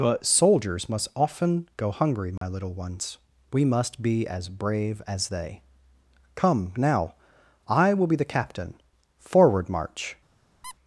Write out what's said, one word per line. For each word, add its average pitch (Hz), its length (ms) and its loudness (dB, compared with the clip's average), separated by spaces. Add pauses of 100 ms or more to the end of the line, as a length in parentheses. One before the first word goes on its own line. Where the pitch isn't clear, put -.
But 117 240 0
soldiers 107 640 2
must 110 260 -4
often 170 640 -2
go 104 140 -2
hungry, 104 400 -2
my 92 160 -8
little 92 260 -8
ones. 90 460 -10 (340)
We 139 120 2
must 123 360 0
be 113 240 0
as 90 240 -8
brave 104 560 -2
as 98 240 -4
they. 85 340 -8 (760)
Come, 117 400 2
now. 123 380 0 (520)
I 170 260 4
will 190 140 2
be 160 80 2
the 147 180 -4
captain! 98 420 -4 (440)
Forward 110 500 6
march!" - 460 -6 (720)